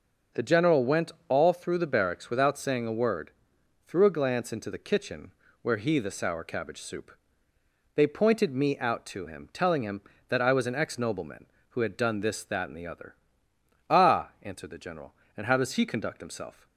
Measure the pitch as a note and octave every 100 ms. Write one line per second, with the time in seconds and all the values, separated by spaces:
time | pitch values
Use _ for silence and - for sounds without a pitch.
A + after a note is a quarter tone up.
0 | _ _ _ - A2+ E3+ F3 D3+ B2 D#3+
1 | E3 - _ C3+ E3+ E3+ - F3 E3 A#2+
2 | F#2 E2+ - A#2+ C#3 - - B2+ A#2 A2+
3 | A#2+ F2 - _ _ _ _ _ _ D#3+
4 | G3+ D#3+ C3 B2 A2+ A2 G#2 F#2 - G#3
5 | - D#2+ E2+ _ _ _ A#2 G#2+ A#2 D#3
6 | G2 - G2+ E2 E2 F#2+ D2+ D2 - E2
7 | - - _ _ _ _ _ _ _ -
8 | D3 - G#3+ A3 F#3+ C3 C#3+ C#3 B2 A#2
9 | - G2 D#2+ D2 D2 - F3+ D#3+ G#2 G2+
10 | - _ _ B2+ B2 C3+ A#2+ B2+ D#3+ -
11 | A#2 F#2+ D2+ A#1 - _ _ B2+ A2 -
12 | A#2 G#2+ G#2+ G2+ - G2 E2+ D#2 E2+ D2+
13 | - _ _ _ _ _ _ _ _ D#3+
14 | F3+ G2 D2 _ G#2 F2+ F2 E2+ F2+ D#2+
15 | C#2 _ _ - A2 C3 C3 - A#3 A2+
16 | F2+ - E2 - A#1 - _